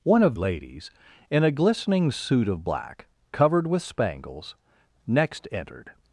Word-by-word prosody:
One 215 +6 +6
of 185 - +5
ladies, 80 -10 -6 0.4
in 150 +2 +3
a 155 - +5
glistening 185 - +2
suit 120 -3 0
of 90 -5 -3
black, - - -7 0.3
covered 165 +3 +3
with 180 +1 0
spangles, 80 - -6 0.5
next - - 0
entered. - - -10
150 Hz, 135 wpm, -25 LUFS, -, 0.5 s, One